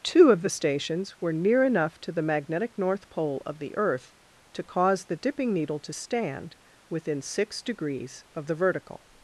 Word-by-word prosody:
Two 345 -6 +10
of 205 - +4
the 195 - 0
stations 160 +7 -2
were 170 -2 -1
near 210 +11 +5
enough 185 -12 +2
to - - -7
the 165 -2 -2
magnetic 155 +8 -1
North 195 0 -1
Pole 150 -5 -3
of 150 0 -8
the 140 +4 -9
earth 130 -12 -1 0.4
to - - -7
cause 190 +1 +2
the 175 - -4
dipping 260 - -1
needle 155 -4 -2
to 155 - -11
stand 165 - -4 0.3
within 160 -3 -4
six 200 +9 -3
degrees 135 - -6
of 160 -3 -8
the 165 - -2
vertical. 180 -4 -1
165 Hz, 180 wpm, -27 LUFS, 150-200 Hz, 0.4 s, Two